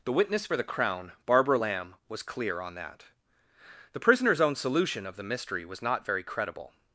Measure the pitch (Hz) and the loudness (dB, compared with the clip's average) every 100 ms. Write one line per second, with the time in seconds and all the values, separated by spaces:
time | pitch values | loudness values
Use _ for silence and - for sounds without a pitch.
0 | - 135 202 208 - 143 - - 113 92 | 0 2 2 0 -2 -4 -2 -2 0 -2
1 | 90 - - 127 135 127 110 95 90 90 | -8 -12 4 6 6 4 2 -2 -6 -16
2 | _ 110 - - 110 87 90 87 80 - | _ -10 -8 -4 -4 -4 -8 -10 -12 -14
3 | - _ _ _ _ _ - - - - | -20 _ _ _ _ _ -20 -20 -14 2
4 | - 247 247 156 151 139 135 143 185 117 | 4 6 4 4 2 2 0 0 0 -4
5 | 98 95 98 123 - 92 85 92 117 123 | -8 -8 -6 -6 -4 -8 -8 -6 -2 -2
6 | - 95 - - 101 82 65 _ _ | -2 -4 -4 -4 -4 -6 -16 _ _